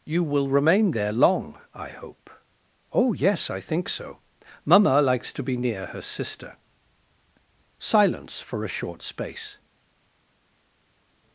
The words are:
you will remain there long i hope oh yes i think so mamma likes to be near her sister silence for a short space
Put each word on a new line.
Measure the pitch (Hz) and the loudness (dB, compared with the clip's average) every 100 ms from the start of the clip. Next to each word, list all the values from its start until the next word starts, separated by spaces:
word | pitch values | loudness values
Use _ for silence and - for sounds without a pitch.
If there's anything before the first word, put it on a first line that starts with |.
you | - 165 | -2 -2
will | 160 143 139 | 0 0 2
remain | 139 147 196 214 | 4 4 4 2
there | 113 104 | 2 0
long | 110 156 180 82 - - | 4 4 4 -4 -14 -18
i | - 78 | -12 -12
hope | - 78 - - - _ _ _ _ _ | -10 -14 -16 -20 -20 _ _ _ _ _
oh | 156 254 | 0 0
yes | 127 156 185 - | 2 0 0 -4
i | 98 | -6
think | - 160 180 | -2 -4 -2
so | - 73 - _ _ - - | -8 -8 -14 _ _ -20 -12
mamma | - 185 180 135 | 4 6 6 4
likes | 139 127 - | 4 0 -2
to | - | -6
be | 131 | -4
near | 127 123 98 | -2 -2 -4
her | 92 101 | -6 -8
sister | - - 127 - 90 - _ _ _ _ _ _ _ _ _ _ _ _ | -8 -8 -8 -8 -14 -16 _ _ _ _ _ _ _ _ _ _ _ _
silence | - 214 202 80 71 - | 2 4 4 2 -8 -14
for | - 110 | -8 -6
a | 107 | -4
short | - 95 85 | -6 -8 -8
space | - - 82 - - - _ _ _ _ _ _ _ _ _ _ _ _ _ _ _ _ _ | -12 -8 -8 -8 -14 -18 _ _ _ _ _ _ _ _ _ _ _ _ _ _ _ _ _